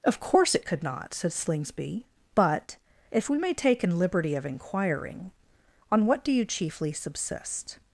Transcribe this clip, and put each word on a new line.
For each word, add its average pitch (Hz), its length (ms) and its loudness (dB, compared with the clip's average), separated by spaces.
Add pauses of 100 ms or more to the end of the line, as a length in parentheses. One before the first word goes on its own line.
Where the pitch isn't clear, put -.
"Of - 160 4
course - 360 4
it - 100 -2
could 160 160 -4
not," 135 320 -8
said 170 200 -2
Slingsby. 156 720 -4 (280)
"But, 170 440 2 (340)
if - 180 0
we 294 80 2
may 359 160 0
take 254 300 2
an 175 140 2
liberty 170 380 2
of 135 100 -4
inquiring, 170 880 -4 (600)
on 214 140 6
what 254 180 2
do 294 80 0
you 240 140 4
chiefly 156 480 -4
subsist?" - 880 -8 (140)